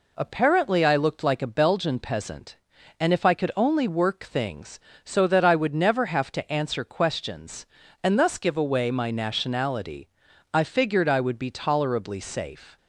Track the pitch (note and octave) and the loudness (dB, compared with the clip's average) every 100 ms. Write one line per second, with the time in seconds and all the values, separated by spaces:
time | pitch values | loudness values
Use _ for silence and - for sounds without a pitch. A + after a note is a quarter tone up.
0 | _ - - - C4 F#4 B3+ F3+ D#3 D3 | _ -10 -10 0 2 4 2 2 4 4
1 | D3+ - D3 C3 B2+ A2 D#3 G3 E3 B2 | 0 0 -2 -2 -2 2 2 2 -2 -4
2 | - A2+ - D2 - - _ _ - _ | -4 -6 -6 -12 -14 -20 _ _ -20 _
3 | E3 F3 F#3+ F3+ F3+ - B3+ D#4 A#3+ E3 | 0 4 4 2 -2 0 0 2 0 0
4 | F3+ F#3+ - C#3+ G#2+ D2 - - - - | 0 -2 -6 -4 -4 -8 -16 -20 -20 -20
5 | - - F#3+ F#3 F3 E3 D#3 D3+ F#3+ A#3 | -4 0 4 4 6 4 2 2 0 2
6 | G#3+ D#3+ C3 - - D3+ D3+ - A#2+ - | -2 -2 -2 -6 -4 -4 -2 -6 -8 -2
7 | E3 - - D#2+ D#2+ - - _ - _ | 0 0 -8 -12 -14 -16 -18 _ -20 _
8 | F#3+ G#3 E4+ - F#3 D3+ C#3+ C3 A#2+ B2+ | 0 2 2 0 -2 0 0 0 0 -2
9 | A#2 A2+ A2 - B2+ B2 C3+ B2 E2+ C#2+ | -2 -2 -2 -4 -2 -2 -2 -4 -8 -12
10 | C#2 _ _ _ _ D#3+ D#3 - B3 G3 | -14 _ _ _ _ -2 0 0 2 2
11 | D#3 C3+ B2+ A#2+ B2+ - - D3 C#3 A#2+ | 4 2 0 -2 -6 -4 0 0 2 -2
12 | G2+ G2 - - F#2+ - - _ | -4 -10 -8 -8 -8 -12 -20 _